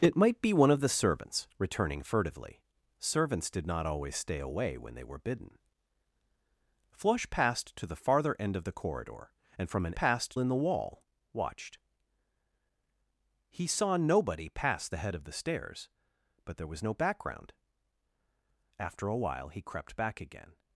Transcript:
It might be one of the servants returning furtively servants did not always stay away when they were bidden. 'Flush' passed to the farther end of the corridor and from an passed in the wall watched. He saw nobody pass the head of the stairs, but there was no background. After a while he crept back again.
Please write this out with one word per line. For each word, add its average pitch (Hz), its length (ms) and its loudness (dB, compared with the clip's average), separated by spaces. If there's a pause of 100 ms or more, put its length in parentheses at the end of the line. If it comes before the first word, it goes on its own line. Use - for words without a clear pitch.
It 170 140 6
might 226 260 6
be 220 100 4
one 143 200 10
of 143 80 6
the 139 100 2
servants - 580 0 (120)
returning 80 420 0
furtively - 640 -2 (340)
servants 143 540 0
did 85 160 -2
not 82 180 -2
always 73 300 -2
stay - 240 -4
away 69 380 -4
when 58 180 -12
they 62 80 -12
were - 240 -10
bidden. - 300 -6 (1300)
'Flush' - 380 0
passed - 460 0
to - 120 -8
the 82 160 -8
farther 143 360 4
end 101 160 0
of 90 80 -4
the 98 80 -4
corridor 60 600 -8 (280)
and 90 100 -2
from 95 160 0
an 82 80 -2
passed 123 460 0
in 127 80 2
the 127 160 2
wall 156 400 -2 (300)
watched. - 460 -6 (1700)
He 175 180 -6
saw 190 300 2
nobody 151 520 4
pass - 380 0
the 85 160 -4
head 95 120 -2
of 73 100 -8
the - 140 -10
stairs, - 500 -6 (560)
but 85 120 -8
there 80 160 -6
was 80 100 -8
no 110 100 0
background. - 600 -4 (1300)
After 98 300 -6
a 110 80 -2
while 69 320 -4
he 87 120 -10
crept - 360 -12
back 110 240 -4
again. - 360 -18 (180)